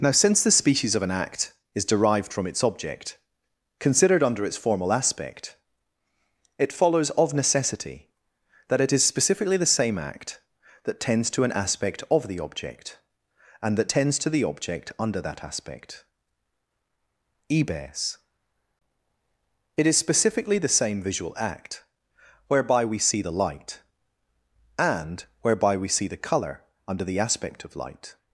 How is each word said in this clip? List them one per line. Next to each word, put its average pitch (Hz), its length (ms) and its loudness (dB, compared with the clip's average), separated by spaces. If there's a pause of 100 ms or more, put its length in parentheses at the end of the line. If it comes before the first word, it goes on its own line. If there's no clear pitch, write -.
Now 139 100 4
since 202 320 4
the 226 60 4
species 127 460 2
of 98 80 0
an 92 80 -2
act - 420 -4 (220)
is 101 100 -2
derived 107 480 2
from 95 140 -4
its - 160 -2
object, 85 560 -4 (580)
considered 175 460 4
under 117 200 0
its 95 140 -4
formal 92 340 0
aspect, - 680 -4 (1000)
it 139 160 0
follows 165 380 2
of 147 240 2
necessity 127 760 -2 (600)
that 131 120 2
it 131 100 2
is 135 120 4
specifically 190 540 2
the 175 200 2
same 113 220 0
act - 420 -10 (440)
that - 140 -4
tends 113 300 0
to - 140 0
an 123 80 0
aspect 98 580 -4
of 143 180 2
the 92 120 -6
object, - 580 -10 (640)
and 107 160 0
that 107 160 0
tends 143 300 2
to - 100 -4
the 151 160 0
object 80 540 -6
under 104 220 -2
that - 220 -8
aspect: - 640 -14 (1500)
ibes 92 680 -2 (1600)
it 156 80 4
is 156 100 4
specifically 208 640 2
the - 180 0
same 104 240 0
visual 92 380 -4
act - 460 -8 (640)
whereby 127 360 2
we 110 140 -2
see 104 240 0
the 90 120 -4
light, 85 460 -4 (1000)
and 92 460 -4 (180)
whereby 101 360 2
we 95 100 -4
see 95 220 -2
the - 140 -10
color 76 400 -2 (220)
under 95 200 -6
the 92 140 -2
aspect - 440 -4
of - 140 -16
light. - 380 -14 (180)